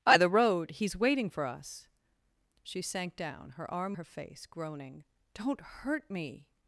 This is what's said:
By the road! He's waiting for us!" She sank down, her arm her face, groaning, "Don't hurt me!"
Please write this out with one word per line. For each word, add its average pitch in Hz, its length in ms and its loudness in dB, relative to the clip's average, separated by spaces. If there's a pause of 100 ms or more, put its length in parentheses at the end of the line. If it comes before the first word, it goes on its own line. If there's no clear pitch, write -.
By - 140 10
the 175 120 8
road! 190 420 4
He's 190 240 -2
waiting 240 340 2
for 147 160 -4
us!" 135 420 -10 (760)
She - 180 -8
sank 180 340 -6
down, 147 360 -8
her 156 200 -10
arm 190 260 -4
her 175 120 -10
face, - 420 -14
groaning, 151 560 -10 (300)
"Don't 247 280 -4
hurt - 500 -6
me!" 156 380 -8 (180)